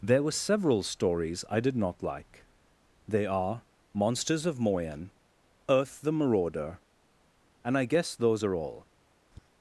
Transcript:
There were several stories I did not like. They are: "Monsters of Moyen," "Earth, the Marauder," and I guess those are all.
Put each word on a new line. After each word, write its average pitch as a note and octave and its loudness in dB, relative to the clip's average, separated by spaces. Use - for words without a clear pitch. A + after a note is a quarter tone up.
There B2+ 4
were D3+ -2
several E3 2
stories E2+ -2
I G#2 0
did C3 0
not F#2+ -2
like. - -10
They G2+ 0
are: F#2+ -2
"Monsters B2 0
of C#3+ -4
Moyen," F2 -2
"Earth, C3+ 2
the D3+ 0
Marauder," F2+ 0
and B2 0
I C3+ 2
guess D3+ 0
those A2+ 2
are G2 0
all. D#2 -8